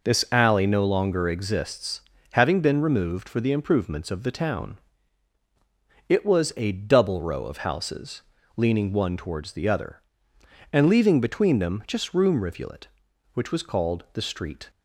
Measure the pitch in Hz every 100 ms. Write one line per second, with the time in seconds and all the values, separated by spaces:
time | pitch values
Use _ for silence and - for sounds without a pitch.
0 | - 117 - 123 117 104 98 101 98 95
1 | 98 90 87 87 98 98 - - - -
2 | _ _ _ - 123 190 151 143 156 123
3 | 87 90 - 120 123 143 - 139 92 76
4 | - 95 127 - 160 104 52 101 _ _
5 | _ _ _ _ _ _ _ _ _ _
6 | _ 175 208 175 156 - 107 95 104 135
7 | 101 90 80 67 55 - 92 73 - -
8 | - - _ _ _ - 117 110 101 101
9 | 92 90 - 78 76 - 98 98 50 -
10 | _ _ _ _ _ - - 147 147 226
11 | 214 151 113 - 202 123 87 101 - 233
12 | - 180 190 147 90 - 65 - - _
13 | _ _ _ - 120 165 - 98 85 87
14 | - - - - 82 67 - _